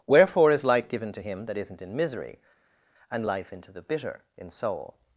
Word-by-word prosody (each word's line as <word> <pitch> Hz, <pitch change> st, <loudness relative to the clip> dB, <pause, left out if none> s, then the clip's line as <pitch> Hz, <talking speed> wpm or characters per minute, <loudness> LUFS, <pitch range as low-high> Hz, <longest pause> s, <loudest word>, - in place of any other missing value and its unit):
Wherefore 160 Hz, -5 st, +8 dB
is 145 Hz, -1 st, +2 dB
light 125 Hz, -2 st, +3 dB
given 115 Hz, -3 st, -5 dB
to -, -, -11 dB
him 100 Hz, +1 st, -9 dB
that 105 Hz, -, -6 dB
isn't 95 Hz, -2 st, -9 dB
in 95 Hz, +5 st, -12 dB
misery, 165 Hz, +3 st, -4 dB, 0.7 s
and 115 Hz, -3 st, -3 dB
life 95 Hz, -2 st, -4 dB
into 95 Hz, 0 st, -17 dB
the -, -, -15 dB
bitter 155 Hz, -3 st, -6 dB
in -, -, -16 dB
soul?" -, -, -6 dB
110 Hz, 195 wpm, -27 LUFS, 95-135 Hz, 0.7 s, Wherefore